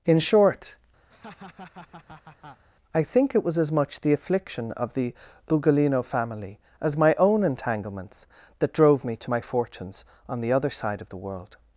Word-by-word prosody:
In 165 Hz, -2 st, +5 dB
short, 195 Hz, +3 st, +4 dB, 2.2 s
I 160 Hz, -, +3 dB
think 255 Hz, -, +1 dB
it 220 Hz, -, +3 dB
was 170 Hz, -1 st, -2 dB
as 155 Hz, -2 st, +1 dB
much 145 Hz, -2 st, -1 dB
the 150 Hz, -1 st, +2 dB
affliction 145 Hz, -, -3 dB
of 120 Hz, 0 st, -7 dB
the 125 Hz, -2 st, -3 dB, 0.4 s
Ugolino 145 Hz, -4 st, +2 dB
family 110 Hz, -5 st, -6 dB, 0.2 s
as 155 Hz, -1 st, -2 dB
my 155 Hz, -1 st, +5 dB
own 205 Hz, +3 st, +4 dB
entanglements 105 Hz, -, -5 dB, 0.3 s
that -, -, -1 dB
drove 145 Hz, -5 st, +5 dB
me 115 Hz, -2 st, -4 dB
to 125 Hz, -, -9 dB
my 120 Hz, -1 st, -1 dB
fortunes 115 Hz, -7 st, -6 dB, 0.2 s
on 125 Hz, -, -6 dB
the 115 Hz, +2 st, -1 dB
other 135 Hz, +2 st, +1 dB
side 105 Hz, -4 st, -4 dB
of -, -, -16 dB
the 95 Hz, -2 st, -14 dB
world." 95 Hz, -2 st, -12 dB
140 Hz, 160 wpm, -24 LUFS, 115-160 Hz, 2.2 s, In